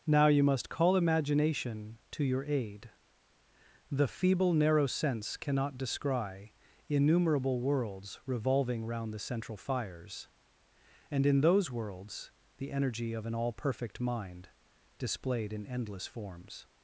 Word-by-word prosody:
Now 150 0 +7
you 145 -1 +6
must 140 -3 +2
call 175 +3 +4
imagination 145 - +1
to 150 - -2
your 130 0 +1
aid. 120 -9 -3 1.0
The 145 0 +3
feeble 185 +3 +2
narrow 155 -2 +5
sense 125 -5 -2
cannot 140 -1 -2
descry 115 -6 -3 0.4
innumerable 145 -3 +3
worlds 115 -8 -2
revolving 125 -1 0
round 115 -1 -4
the 110 - -7
central 115 0 -6
fires; 100 -9 -6 0.8
and 140 -1 +2
in 140 -1 +5
those 175 0 +5
worlds 105 -4 -7 0.3
the 135 +1 -6
energy 120 -4 -1
of 110 -1 -5
an 115 0 -4
all 120 +1 -1
perfect 120 -1 -5
Mind 105 -8 -5 0.5
displayed 115 -5 -2
in 105 -1 -6
endless 110 -7 -5
forms. 95 -6 -11
125 Hz, 130 wpm, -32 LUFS, 110-145 Hz, 1.0 s, Now